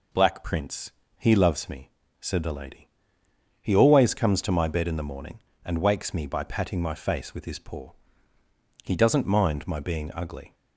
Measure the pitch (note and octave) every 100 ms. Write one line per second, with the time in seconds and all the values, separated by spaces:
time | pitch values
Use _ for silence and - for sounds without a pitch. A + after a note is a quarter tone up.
0 | _ - F#2+ - - E2+ C#2 - - _
1 | _ _ A#2 G#2+ F2+ D#2 - C2+ - _
2 | _ _ - F2+ D#2+ C#2+ C#2 - _ _
3 | _ _ _ _ _ _ - G2 C#3 D3
4 | A#2 - A2+ F#2+ - F2+ D#2+ E2+ E2+ D#2
5 | D2 C#2 D2 - _ _ - E2+ G2 G#2
6 | - F2+ D2 D2 D2+ - F2+ F#2 E2 D#2
7 | - D2+ - - - - - D2+ C2 _
8 | _ _ _ _ _ _ _ _ - F2+
9 | A2+ D3 F#2+ G#2 F2+ D2+ - D#2 D2 E2
10 | D#2 D#2+ E2+ C#2+ - _ _